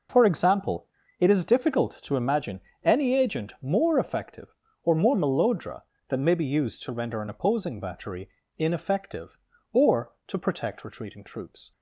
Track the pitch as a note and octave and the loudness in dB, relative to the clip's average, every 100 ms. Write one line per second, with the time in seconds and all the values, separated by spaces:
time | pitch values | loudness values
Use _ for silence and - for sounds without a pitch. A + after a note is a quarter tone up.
0 | _ B3 A3 E3 F3+ G3+ - E2 _ _ | _ 4 4 4 2 2 -2 -6 _ _
1 | _ _ F3 G3+ E3 B3+ D#4 B3+ A2 - | _ _ 4 4 4 2 2 0 -2 -4
2 | - C3+ A#2+ D3 A#2+ F#2+ _ _ E3 B3+ | -4 -2 0 -2 -4 -10 _ _ 2 2
3 | C4 C4 C4 - G2+ - C3 F3+ E4 D4+ | 2 2 0 -2 -8 -10 -2 0 2 0
4 | - A2+ - - - _ _ _ - D#3 | 0 -6 -6 -16 -18 _ _ _ 0 4
5 | G3+ B3 D3 C3+ G#3+ G3 - B1+ _ _ | 4 2 2 2 2 0 -6 -14 _ _
6 | _ C3 D3 F3 C#3 D3 B2 - - A#2+ | _ 0 2 0 0 0 -2 -4 -8 -6
7 | A#2 A2 G#2+ - F#3 A3+ F3 G#2+ G2 F2 | -4 -6 -6 -2 -2 0 -4 -6 -8 -8
8 | - F2+ F#2+ _ _ - D#3 E3 - G3 | -10 -10 -12 _ _ -4 -2 -2 -2 -4
9 | - E2 E2 _ _ _ _ A#3+ C#4+ A#2+ | -4 -12 -12 _ _ _ _ 2 4 2
10 | A#2+ _ - F#3 - - A2 - G#2+ - | -4 _ -10 -4 -4 -4 -8 -8 -14 -12
11 | G#2+ G#2 G2+ - E2+ - - _ | -12 -12 -14 -12 -12 -14 -18 _